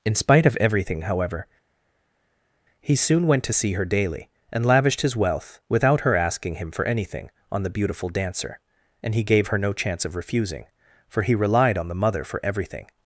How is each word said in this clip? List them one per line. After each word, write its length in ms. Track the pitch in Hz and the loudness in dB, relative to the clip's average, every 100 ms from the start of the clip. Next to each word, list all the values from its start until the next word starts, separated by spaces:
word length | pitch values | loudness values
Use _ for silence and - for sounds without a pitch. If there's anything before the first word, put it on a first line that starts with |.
In 120 | 110 | -2
spite 320 | 107 - 147 156 | -2 4 6 6
of 100 | 107 | 2
everything, 440 | 107 104 92 80 | 0 0 -2 -6
however, 440 | 85 92 90 80 - _ _ _ _ _ _ _ _ _ _ _ _ _ | -4 -2 -2 -6 -10 _ _ _ _ _ _ _ _ _ _ _ _ _
he 140 | - | 0
soon 320 | 143 - 165 170 | 0 4 2 4
went 160 | 139 | 2
to 80 | - | 0
see 220 | 110 107 | -2 -2
her 120 | 95 90 | -2 0
daily, 440 | 101 95 78 - _ _ | 0 0 -4 -12 _ _
and 140 | 117 120 | -2 4
lavished 360 | 127 135 - | 4 4 0
his 140 | 143 117 | -2 0
wealth, 440 | 92 73 - - _ | 0 0 -8 -20 _
without 320 | 117 135 147 | 2 4 4
her 140 | 131 92 | 2 2
asking 400 | 85 - 90 78 | 0 -2 -8 -8
him 140 | 82 | -8
for 140 | - | -4
anything, 460 | - 117 95 67 - _ _ | -2 -2 -4 -10 -12 _ _
on 140 | 101 | -4
the 60 | 95 | -4
beautiful 400 | 101 101 - 92 | -2 -2 -2 -4
dancer, 500 | 92 92 - - - _ _ _ _ | -4 -4 -6 -10 -12 _ _ _ _
and 140 | 110 110 | -2 -2
he 80 | |
gave 240 | 107 107 101 | 4 4 4
her 100 | 104 | 0
no 140 | 101 | 0
chance 320 | 101 104 87 | -2 -4 -4
of 120 | 80 87 | -4 -6
refusing, 500 | - 117 101 69 - _ _ _ _ | -2 -2 -2 -6 -12 _ _ _ _
for 140 | - | -2
he 140 | 104 110 | 0 2
relied 420 | 104 113 127 92 | 4 4 4 0
on 100 | 85 | -4
the 80 | 90 | 0
mother 300 | 107 90 69 | 0 0 -6
for 160 | - | -6
everything. 440 | - 101 90 - - _ | -4 -4 -6 -10 -14 _